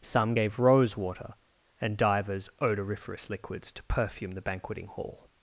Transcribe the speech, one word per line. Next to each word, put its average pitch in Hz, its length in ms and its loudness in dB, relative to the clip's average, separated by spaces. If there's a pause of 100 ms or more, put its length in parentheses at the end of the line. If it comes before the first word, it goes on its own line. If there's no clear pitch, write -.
Some 113 300 2
gave 110 300 0
rose 127 360 6
water 92 380 -6 (460)
and 107 160 -2
divers 101 520 2 (120)
odoriferous 101 680 -2
liquids - 440 -8
to - 120 -14
perfume 101 480 -4
the 92 80 -8
banqueting 92 460 -8
hall. - 420 -10 (140)